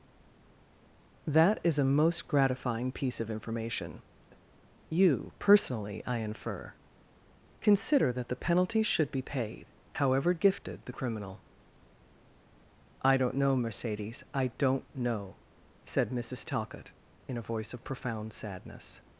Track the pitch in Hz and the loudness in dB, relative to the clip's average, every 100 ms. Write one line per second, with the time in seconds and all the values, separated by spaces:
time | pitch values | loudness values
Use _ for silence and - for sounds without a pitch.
0 | - - - - - - - - - - | -20 -20 -20 -20 -20 -20 -20 -20 -20 -20
1 | - - - 147 170 220 175 143 135 143 | -20 -10 2 4 4 4 0 2 2 4
2 | 160 170 - 143 135 127 127 113 131 - | 4 0 0 2 2 2 -2 -2 -4 -2
3 | 131 - 110 107 113 113 113 - 85 - | -4 -2 -4 -4 -4 -4 -4 -6 -6 -10
4 | - - - - - - - - - 160 | -18 -20 -20 -20 -20 -20 -20 -20 -4 4
5 | 190 120 - - - 202 - 117 104 101 | 4 4 -2 -2 6 6 6 -4 -4 -6
6 | - 117 107 107 120 92 58 - - - | -4 -2 -2 -4 -6 -8 -10 -16 -20 -20
7 | _ - - - - - - 202 - 285 | _ -20 -20 -20 -20 -2 4 4 4 4
8 | 143 120 123 - - 175 185 220 214 - | 4 0 -4 -4 2 2 4 2 0 0
9 | 151 135 - 135 110 110 135 - - - | 0 0 -2 -4 -4 -6 -16 -20 -14 0
10 | 135 135 160 175 202 - - 107 - - | 2 4 2 4 2 2 -8 -8 -10 -4
11 | 127 110 98 104 - - - - - - | -4 -4 -6 -10 -16 -20 -20 -20 -20 -20
12 | - - - - - - - - - - | -20 -20 -20 -20 -20 -20 -20 -20 -20 -2
13 | 135 135 127 139 135 131 117 - 117 104 | 2 2 2 2 2 2 -2 -4 -4 -4
14 | 104 117 - 143 127 - 135 135 - 135 | -6 -8 -6 -2 -2 0 0 0 -4 -4
15 | 120 110 98 - _ - - - - 143 | -2 -2 -6 -14 _ -20 -20 -18 -2 0
16 | 113 123 - 127 - 123 107 98 - - | 0 -2 -4 -6 -4 -4 -4 -8 -16 -20
17 | - - - 120 110 113 110 117 - 131 | -20 -18 -8 -6 -4 -4 -4 -8 -8 -6
18 | 127 110 110 - 110 92 95 90 - - | -4 -4 -6 -6 -8 -8 -10 -14 -14 -16
19 | - | -20